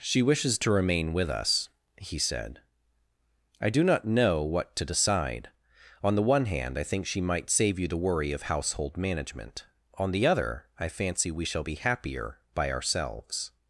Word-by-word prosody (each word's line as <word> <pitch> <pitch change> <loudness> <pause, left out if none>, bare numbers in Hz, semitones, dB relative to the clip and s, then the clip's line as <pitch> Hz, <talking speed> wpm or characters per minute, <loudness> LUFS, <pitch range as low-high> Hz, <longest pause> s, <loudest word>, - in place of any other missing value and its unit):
"She 130 - +3
wishes 140 -3 +4
to 115 - +2
remain 90 -5 +2
with 90 -2 0
us," - - +2 0.3
he 90 -4 -10
said. 75 - -2 1.0
"I 105 - +2
do 145 +9 +4
not 180 - +4
know 110 -7 +3
what 80 +4 -3
to - - +1
decide. 65 0 +1 0.5
On 100 0 +3
the 105 - +3
one 135 +3 +4
hand 65 - -4
I 75 - -1
think 95 +4 -3
she 100 - -2
might 90 -2 -1
save 105 -4 +4
you 90 -1 -1
the 85 - -3
worry 85 -5 0
of 70 - -6
household 75 +1 -2
management; 90 -6 -6 0.3
on 95 -1 -2
the 95 - +1
other, - - +2
I 85 - -3
fancy 90 0 -1
we 85 +1 -5
shall 80 -1 -3
be 75 0 -7
happier 125 - -3
by 70 - 0
ourselves." 65 -1 -3
90 Hz, 180 wpm, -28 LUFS, 80-105 Hz, 1.0 s, wishes